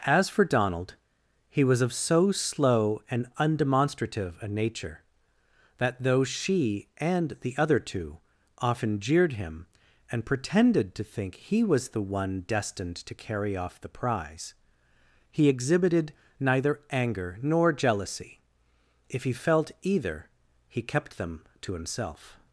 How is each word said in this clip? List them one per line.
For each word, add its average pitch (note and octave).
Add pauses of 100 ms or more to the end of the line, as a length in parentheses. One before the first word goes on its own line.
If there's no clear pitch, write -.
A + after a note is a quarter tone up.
As E3+
for -
Donald, G2 (520)
he -
was B2+
of A#2+
so F3
slow A#2
and B2 (120)
undemonstrative C3+
a A2
nature, G#2 (720)
that B2+
though C3
she B2+ (100)
and E3
the B2
other D3+
two D#2+ (400)
often A#2+
jeered D3+
him, E2 (440)
and A#2
pretended D#3
to G#2+
think F#2+
he A3+
was D#3
the A2
one F#2+
destined F#2+
to -
carry G#2
off F2+
the -
prize, E2 (720)
he D3+
exhibited D#3 (260)
neither C3+ (100)
anger G2+
nor D#3+
jealousy; A2 (680)
if -
he B2+
felt D#3+
either, A#2+ (400)
he B2
kept -
them E2+ (180)
to -
himself. E2 (140)